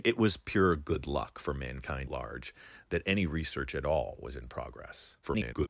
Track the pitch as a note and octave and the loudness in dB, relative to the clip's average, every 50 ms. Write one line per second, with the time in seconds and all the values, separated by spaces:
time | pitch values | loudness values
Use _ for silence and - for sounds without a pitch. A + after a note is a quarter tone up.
0 | - A#2 A#2 A#2 A2 G#2 F2+ - _ - - G#2 F#2+ F2+ E2+ D2+ D2 - D#2+ D2 | 4 4 6 6 6 4 4 0 _ 0 4 6 6 6 6 4 2 -2 -2 -2
1 | - C#2 C#2+ C2+ - - _ - - - C#2+ C2+ C2 B1 B1+ C2+ - - D2 C2+ | 0 0 0 0 -2 -4 _ -6 -4 -4 -4 -4 -6 -6 -8 -8 -6 -6 -4 -4
2 | C2+ C2 C#2 B1+ A#1+ A1+ - B1+ - - - - - - - - - _ E2+ E2 | -4 -6 -6 -6 -6 -8 -8 -8 -10 -10 -12 -12 -20 -20 -20 -20 -8 _ -2 0
3 | - F#2+ F#2+ G2+ F#2 D#2 D2+ E2 D#2+ - - D2 C2+ B1+ - D2+ C2 D2 D#2 C#2+ | 2 2 2 4 2 2 2 0 0 0 -2 -2 -2 -2 -4 -2 2 2 2 2
4 | A#1 G1+ - - - B1 B1 B1+ A#1+ A#1+ - - A#1+ - - - - - - - | 2 -2 -6 -8 -10 -10 -8 -10 -12 -10 -8 -8 -8 -8 -12 -14 -16 -12 -12 -12
5 | - - - _ - - C#2 A2 - A#1+ A#1+ - - | -12 -12 -14 _ -4 0 0 0 0 -2 0 0 0